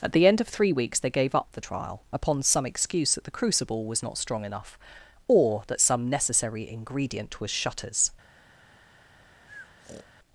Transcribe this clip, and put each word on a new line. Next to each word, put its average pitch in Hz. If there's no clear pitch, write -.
At -
the 165
end 214
of 226
three 202
weeks 123
they 131
gave 135
up -
the -
trial, 92
upon 143
some 135
excuse -
that -
the -
crucible 117
was 113
not -
strong 107
enough, 101
or 120
that -
some 123
necessary 117
ingredient 113
was 104
shutters. -